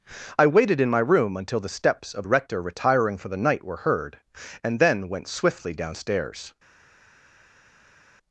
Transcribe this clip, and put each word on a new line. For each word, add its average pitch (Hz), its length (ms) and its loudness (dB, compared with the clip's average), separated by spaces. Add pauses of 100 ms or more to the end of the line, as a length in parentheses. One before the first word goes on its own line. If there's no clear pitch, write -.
(380)
I 151 80 8
waited 180 340 4
in 127 80 4
my 117 80 2
room 117 400 2
until 98 220 -4
the 98 100 -6
steps - 460 -2
of 101 120 -6
rector 113 340 0
retiring 107 560 0
for 98 120 -14
the 92 80 -6
night 123 260 0
were 87 240 -8
heard, 80 320 -2 (460)
and 117 160 -2
then 107 280 2
went 90 200 -8
swiftly - 460 -2
downstairs. 80 800 -6 (1800)